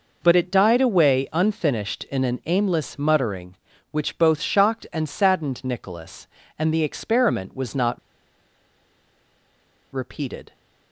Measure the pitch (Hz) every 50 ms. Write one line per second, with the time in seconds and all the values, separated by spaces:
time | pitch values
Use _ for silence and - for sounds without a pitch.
0 | _ _ _ _ - 175 170 180 175 180 - 190 202 220 240 254 269 247 196 180
1 | 156 143 131 131 135 - - 165 190 214 202 - - 151 127 107 104 - - _
2 | - _ - 131 131 123 120 127 _ 160 175 196 208 196 175 160 147 - - -
3 | 143 156 156 147 131 110 98 90 90 90 90 _ _ _ _ _ _ _ - 151
4 | 147 - - _ 165 160 156 - - - - 202 196 214 226 _ - - - 160
5 | 156 143 - - 202 190 190 165 156 143 127 - - 127 123 - - 98 87 85
6 | 80 - - - - _ _ _ _ _ _ - 156 160 156 160 156 143 - -
7 | - - 220 247 254 196 127 101 95 - - 127 131 117 - 135 123 117 117 -
8 | _ _ _ _ _ _ _ _ _ _ _ _ _ _ _ _ _ _ _ _
9 | _ _ _ _ _ _ _ _ _ _ _ _ _ _ _ _ _ _ 135 135
10 | 123 _ - - 147 123 101 69 69 - _ _ _ _ _ _ _ _